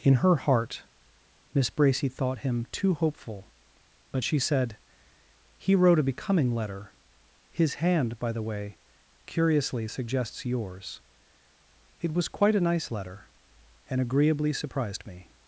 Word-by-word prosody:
In 135 -1 +7
her 180 +6 +5
heart 130 -6 +1 0.7
Miss 135 -4 +3
Bracy 140 -2 +3
thought 130 0 -3
him 120 -4 -2
too 190 -3 +1
hopeful; 145 - -4 0.6
but 130 -2 -2
she 145 +5 +1
said, 130 -5 +1 0.8
"He 195 - +2
wrote 180 -3 +7
a - - +4
becoming 135 - +1
letter 100 -3 -6 0.6
his 160 -4 +1
hand, 145 -9 +1
by 120 -1 -2
the 115 -1 -4
way, 105 -2 -6 0.5
curiously 150 -8 +1
suggests 125 +1 -4
yours; 105 -7 -5 1.0
it 170 -2 -2
was 175 +1 0
quite 210 +1 +3
a 205 - +3
nice 170 -2 0
letter, 95 -3 -8 0.6
and 130 - -1
agreeably 150 +4 +2
surprised 135 -8 -4
me. 90 -3 -15
130 Hz, 135 wpm, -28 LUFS, 115-155 Hz, 1.0 s, In